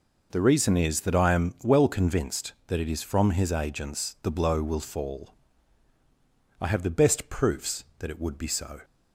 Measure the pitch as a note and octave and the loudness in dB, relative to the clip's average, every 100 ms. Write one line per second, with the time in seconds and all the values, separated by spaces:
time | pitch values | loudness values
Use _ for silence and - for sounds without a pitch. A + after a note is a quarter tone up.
0 | _ _ _ F2+ G#2+ D3+ - F2+ D#2+ D#2 | _ _ _ 2 4 4 4 2 2 0
1 | - F2+ F2+ F2 E2+ - A2 C#3 C#3+ - | 0 4 4 4 0 -2 2 4 4 2
2 | F2+ F2 C2+ - - _ _ E2+ D#2+ D#2 | 2 0 -2 -8 -10 _ _ -4 -2 -6
3 | - G2+ G2+ F2+ F2+ E2 D2+ C#2+ D2 C#2+ | -2 2 2 2 0 0 -4 -6 -10 -8
4 | - - G2 E2 E2 D#2+ D#2 D#2 - D#2 | -10 -6 -6 0 0 0 -2 -4 -6 -8
5 | C#2 C2+ - _ _ _ _ _ _ _ | -8 -10 -16 _ _ _ _ _ _ _
6 | _ _ _ _ _ _ F2 G2+ F2+ E2+ | _ _ _ _ _ _ -2 -2 -2 2
7 | D3+ - - - B2 C#2 - - - _ | 2 2 -6 0 0 0 -6 -10 -14 _
8 | D#2 D#2 E2 C#2+ D#2 - - D2 - _ | -10 -6 -6 -6 -6 -6 -8 -16 -18 _
9 | _ | _